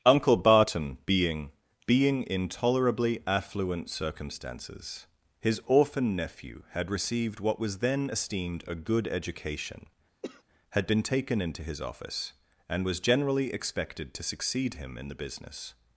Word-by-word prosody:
Uncle 130 -1 +8
Barton 110 - +6
being 80 -7 +1 0.3
being 135 +1 +4
in 95 -1 -2
tolerably 120 +1 +2
affluent 95 -2 -1
circumstances, 70 -5 -8 0.3
his 110 0 0
orphan 135 -5 +4
nephew 85 -3 -7
had 90 +1 -3
received 110 +3 -1
what 110 +1 0
was 105 -4 -3
then 135 +4 +1
esteemed 90 -7 -3
a 85 - -6
good 110 +8 0
education, 75 -1 -6 0.8
had - - +1
been 110 0 +3
taken 130 -4 0
into 80 -2 -5
his 75 -2 -7
office, - - -6 0.4
and 90 +2 -1
was 90 -1 -1
generally 135 +5 +3
expected - - -5
to - - -8
succeed 130 -1 -1
him 65 -3 -11
in 70 - -10
the 70 - -10
business. 70 - -10
105 Hz, 135 wpm, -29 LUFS, 85-125 Hz, 0.8 s, Uncle